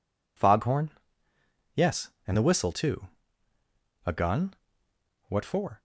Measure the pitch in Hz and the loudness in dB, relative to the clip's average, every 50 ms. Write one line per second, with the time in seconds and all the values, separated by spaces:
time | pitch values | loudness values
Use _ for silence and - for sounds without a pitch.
0 | _ _ _ _ _ _ _ _ - 98 101 107 - 120 131 143 156 151 - _ | _ _ _ _ _ _ _ _ 4 6 6 4 4 -2 -2 -2 -2 -6 -8 _
1 | _ _ _ _ _ _ _ _ _ _ _ _ _ _ _ - 165 165 - - | _ _ _ _ _ _ _ _ _ _ _ _ _ _ _ 2 2 2 0 -4
2 | - - _ _ _ - 95 107 113 160 180 - - 90 - - - 151 95 - | -10 -12 _ _ _ -2 0 2 2 2 2 2 -2 -4 -4 -2 -4 -4 -4 -4
3 | 95 - _ _ _ _ _ _ _ _ _ _ _ _ _ _ _ _ _ _ | -10 -20 _ _ _ _ _ _ _ _ _ _ _ _ _ _ _ _ _ _
4 | _ 90 82 - 87 85 95 139 185 196 - _ _ _ _ _ _ _ _ _ | _ -6 -4 -2 -2 0 0 -2 -2 -4 -8 _ _ _ _ _ _ _ _ _
5 | _ _ _ _ _ _ 98 104 - - - 190 208 - - _ | _ _ _ _ _ _ -4 -4 -4 -2 -4 -4 -4 -6 -10 _